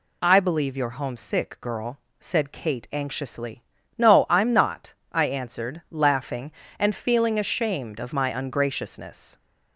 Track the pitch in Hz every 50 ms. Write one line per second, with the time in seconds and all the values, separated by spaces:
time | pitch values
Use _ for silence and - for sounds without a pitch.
0 | _ _ _ _ - 175 185 196 180 180 165 156 143 139 127 135 127 120 120 131
1 | 147 135 123 120 - - - 185 - _ - _ - 123 117 110 110 117 135 _
2 | _ _ _ _ - - - 165 143 143 - - - 165 139 120 - _ - 147
3 | 143 143 - - 143 - - - 117 117 110 - _ _ _ _ _ _ _ -
4 | 233 226 196 156 - - 180 185 214 247 240 208 147 98 82 - - - _ _
5 | _ _ - 160 156 131 135 135 127 117 - - 113 123 147 170 _ _ - 156
6 | 151 143 139 131 - - 131 120 131 151 _ - - - - - - 214 208 -
7 | - 247 240 233 226 226 220 214 202 - - - 233 220 190 143 123 110 104 113
8 | 120 127 143 139 135 131 - 127 135 131 123 143 139 139 - - 117 - - -
9 | 90 87 - - - - - _ _ _ _ _ _ _ _